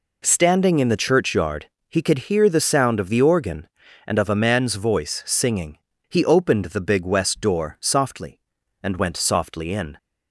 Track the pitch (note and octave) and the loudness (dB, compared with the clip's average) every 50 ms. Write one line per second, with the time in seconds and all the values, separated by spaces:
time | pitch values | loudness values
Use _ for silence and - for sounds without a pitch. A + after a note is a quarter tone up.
0 | _ _ _ _ - - - - F3 E3+ F3+ F#3+ F#3 F#3+ E3+ D3 C3 A#2+ A2 - | _ _ _ _ -2 -2 2 2 4 4 4 4 2 2 4 4 2 2 0 0
1 | - - C3 C3 - - - G#2 E2 D2+ D2+ D2 - _ _ _ _ _ - E3 | 0 2 2 2 2 2 -2 0 0 0 -4 -8 -12 _ _ _ _ _ -4 -2
2 | - - D#3 C3 - - G3+ G#3 G#3+ G#3 D#3+ D#3+ - - - C#3+ B2+ A#2+ A2+ G#2 | 0 0 -2 -2 -2 -2 2 4 4 4 4 2 0 2 2 2 2 2 2 -2
3 | G2 F2 A2+ A#2+ C3 D#3 F3 F3 B2 F#2+ D#2 D2+ D#2+ _ _ _ _ - - _ | -2 -2 0 2 4 4 4 2 -2 -6 -8 -10 -12 _ _ _ _ -20 -20 _
4 | _ - A2 G#2+ G#2 G2+ G#2 G#2 A2 A#2 A#2+ B2 B2+ A#2+ G#2+ G2+ G2 A#2 G#2 E2+ | _ -2 0 0 0 0 0 0 2 2 2 0 0 -2 -4 -2 -2 0 0 0
5 | D2+ - - - - - - - - B2+ A2 F#2+ E2 D2+ D2 _ _ _ _ _ | -2 -4 -10 -10 -6 -4 -4 -2 0 0 -2 -2 -6 -8 -14 _ _ _ _ _
6 | _ _ - - G#3 - D#3+ F#3 F3+ - C3 G#2 F2+ E2+ - G#2 F2 E2+ G#2 F#2+ | _ _ -2 0 2 4 2 2 4 2 0 0 0 -4 -6 -8 -2 0 -2 0
7 | E2+ F2+ G2 F#2+ F#2+ - - - - G#2+ F2+ E2 D#2+ D2+ - _ - - - C#3 | 0 0 0 0 0 -2 -6 -2 -2 -2 0 0 -4 -6 -10 _ -4 -2 0 0
8 | C3+ B2 - - G2 C#2 _ _ _ _ _ _ _ _ _ _ - F#2+ F#2+ F#2 | 0 -2 -6 -14 -14 -14 _ _ _ _ _ _ _ _ _ _ -6 -6 -2 -2
9 | G2 F2+ D#2+ - - - G#2 F2 E2 - - E2 D#2+ E2 G2 G#2 F2 D2 D2 - | -2 -4 -2 -4 -2 0 0 -2 -2 -4 -10 -10 -8 -6 -6 -6 -6 -8 -12 -18
10 | _ _ _ _ _ _ | _ _ _ _ _ _